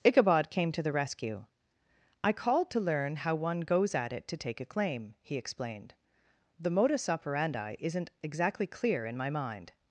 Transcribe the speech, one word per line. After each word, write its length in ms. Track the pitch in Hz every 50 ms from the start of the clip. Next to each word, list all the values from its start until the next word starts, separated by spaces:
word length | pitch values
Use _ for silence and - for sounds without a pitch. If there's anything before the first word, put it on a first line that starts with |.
| _
Ichabod 460 | 247 - - 214 190 170 156 156 -
came 220 | - 185 170 165
to 100 | 156 -
the 100 | 151 156
rescue. 540 | 143 147 143 135 - - - 110 107 101 107 _ _ _ _ _ _ _ _ _ _ _ _ _ _ _ -
"I 100 | 208 214
called 380 | - - 240 254 330 359 -
to 80 | - 233
learn 380 | 202 175 156 143 139 143 156
how 180 | 147 - 165 160
one 260 | 156 160 170 175 170
goes 320 | 165 - 180 180 202 202 -
at 180 | 143 120 120
it 160 | 127 - - -
to 80 | 170
take 220 | 156 - 123 113 -
a 60 | 127
claim," 480 | _ - 214 208 180 139 117 110 104 110 _
he 160 | _ - 147
explained. 560 | 131 - - - - 127 117 110 104 - - - _ _ _ _ _ _ _ _ _ _ _ _ _
"The 120 | 165 175
modus 360 | 170 190 226 277 302 262 -
operandi 680 | - 165 160 - 151 139 143 156 160 135 113 104 107 110 -
isn't 300 | - 170 160 180 170 - _ _ -
exactly 420 | 151 143 156 170 190 - - 208
clear 400 | 175 - - - 240 185 123 113
in 100 | 113 117
my 140 | 127 131 139
mind." 440 | 147 151 135 120 107 98 87 - _ _ _ _